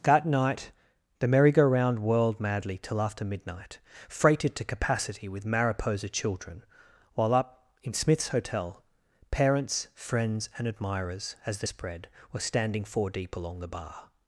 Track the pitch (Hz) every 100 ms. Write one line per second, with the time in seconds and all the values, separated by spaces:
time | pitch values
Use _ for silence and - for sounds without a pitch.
0 | - 147 156 139 131 131 - _ _ _
1 | _ _ 123 131 147 147 143 127 127 117
2 | 107 117 113 107 104 101 98 92 - 107
3 | 107 - 101 101 - 87 - - _ -
4 | - - 151 151 143 - - 113 - 127
5 | - 101 101 98 107 113 117 107 - 101
6 | 104 - 113 92 - 85 - - - _
7 | _ - 110 123 131 _ _ _ - -
8 | - 156 - 127 - 107 87 - _ _
9 | _ _ _ - 135 139 135 - - -
10 | - 120 113 110 - - 117 107 98 98
11 | 90 95 - - - 104 107 - 92 85
12 | - - - 107 - 120 110 107 104 113
13 | 98 95 90 - 85 90 90 87 80 -
14 | - _